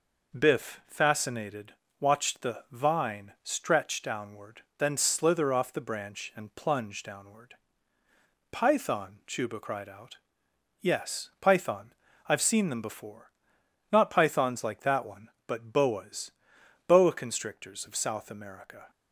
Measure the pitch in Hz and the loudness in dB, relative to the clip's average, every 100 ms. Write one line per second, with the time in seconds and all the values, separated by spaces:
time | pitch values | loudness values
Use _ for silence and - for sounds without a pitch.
0 | _ _ _ 127 147 123 - - _ - | _ _ _ 2 4 4 -2 -18 _ 0
1 | 151 147 - 120 104 104 104 _ _ _ | 2 2 -2 -6 -8 -12 -16 _ _ _
2 | 139 143 - - 127 110 _ 123 147 165 | 2 2 0 -4 -6 -6 _ -2 0 0
3 | 123 104 101 _ - - - 156 - - | -2 -6 -14 _ -10 -8 2 2 2 -8
4 | 135 107 104 104 104 - _ _ 147 143 | -6 -8 -10 -18 -20 -20 _ _ -2 2
5 | - - 160 170 143 127 127 151 127 107 | 0 2 2 4 2 2 0 -6 -6 -6
6 | 101 101 - - 107 - - 139 107 98 | -6 -12 -14 -14 -16 -8 -2 -2 -4 -12
7 | - 98 98 107 120 - _ _ _ _ | -14 -16 -18 -20 -20 -20 _ _ _ _
8 | _ _ _ _ _ - 240 302 - 113 | _ _ _ _ _ 0 2 2 0 -4
9 | 95 104 - - 120 110 - 104 98 98 | -6 -18 -12 -6 -6 -6 -8 -8 -10 -18
10 | 117 - _ _ _ _ _ _ 180 135 | -20 -20 _ _ _ _ _ _ -2 -2
11 | - - - _ 190 185 - 101 101 _ | -4 -10 -12 _ 4 4 2 -8 -12 _
12 | _ _ - 151 - 226 185 117 107 - | _ _ -2 0 4 2 0 -4 -8 -10
13 | 107 107 - _ _ _ _ _ _ 208 | -16 -18 -20 _ _ _ _ _ _ 2
14 | 202 - 156 - 127 123 113 104 139 135 | 4 4 4 2 0 -2 -6 -2 0 0
15 | 113 98 110 _ - 117 113 143 139 101 | -2 -16 -20 _ -8 -8 0 2 2 0
16 | 92 - - _ _ _ _ _ - 180 | -8 -14 -14 _ _ _ _ _ 6 8
17 | 180 - 123 - 110 - 95 101 - - | 8 2 -8 -6 -8 -12 -16 -14 -10 -4
18 | 123 107 - 104 101 95 - 107 - _ | -4 -4 -8 -14 -14 -16 -18 -20 -20 _
19 | _ | _